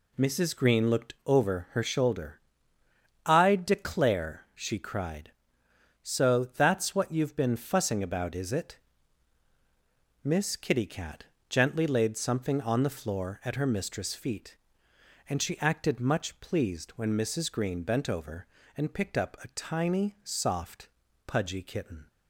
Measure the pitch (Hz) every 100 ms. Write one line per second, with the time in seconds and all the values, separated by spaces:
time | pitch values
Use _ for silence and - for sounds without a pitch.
0 | _ - 135 139 131 - 127 113 113 117
1 | - - - 139 101 92 90 120 110 -
2 | 123 95 73 - _ _ _ _ _ _
3 | _ _ - 160 185 202 180 196 - -
4 | 131 92 78 78 _ - - 101 - 104
5 | 87 76 - _ _ _ _ _ _ _
6 | - - 131 123 127 - 147 156 - 196
7 | - 160 147 - 127 117 - 190 - 107
8 | 92 92 87 87 92 139 - - _ _
9 | _ _ _ _ _ _ _ _ _ _
10 | _ _ 135 175 202 - - 135 101 -
11 | 82 71 - _ _ 131 135 151 160 123
12 | 110 110 - 127 127 139 113 117 139 -
13 | 113 98 92 104 127 123 139 104 - -
14 | 95 - 143 104 - - _ _ _ _
15 | _ - - 143 - 170 151 160 156 123
16 | 123 160 - - - 175 110 82 - -
17 | 110 107 110 165 160 - 101 87 87 123
18 | 139 90 80 82 - _ - - 151 -
19 | 190 131 92 - - - - 160 170 190
20 | 202 _ - - - 90 85 - - _
21 | _ _ - 120 90 92 90 104 87 80
22 | 76 _